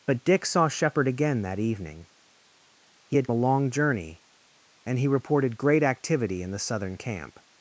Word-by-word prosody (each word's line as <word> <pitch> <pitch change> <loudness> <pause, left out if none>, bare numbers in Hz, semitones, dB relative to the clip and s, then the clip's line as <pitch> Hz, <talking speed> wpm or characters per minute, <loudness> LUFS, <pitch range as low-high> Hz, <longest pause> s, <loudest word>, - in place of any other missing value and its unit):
But 130 -3 0
Dick 185 +5 +3
saw 165 -3 +4
Shepard 150 -1 +1
again 130 -1 0
that 95 0 -6
evening. 90 -8 -5 1.0
He 145 - 0
had 130 -3 +2
a 115 - +1
long 135 +3 +2
journey 120 - -1 0.6
and 125 +2 -3
he 135 - +1
reported 135 -3 +1
great 145 +4 +4
activity 125 - -1
in 90 - -8
the 100 - -7
Southern 100 -3 -4
camp. 95 - -9
125 Hz, 165 wpm, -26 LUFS, 100-145 Hz, 1.0 s, saw